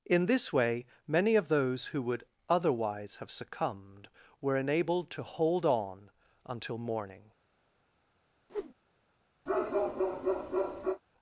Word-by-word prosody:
In 175 0 +5
this 255 +4 +4
way 120 0 +3 0.2
many 180 +9 +5
of 205 -7 +5
those 130 -4 +2
who 145 - -2
would 120 0 -2 0.3
otherwise 110 - +1
have - - -10
succumbed 100 +1 -6 0.3
were 135 -1 +2
enabled 165 +5 +1
to - - -6
hold 170 +2 +1
on 100 -6 +1 0.4
until 120 -1 -6
morning. 110 -4 -6
130 Hz, 95 wpm, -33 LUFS, 110-170 Hz, 0.4 s, In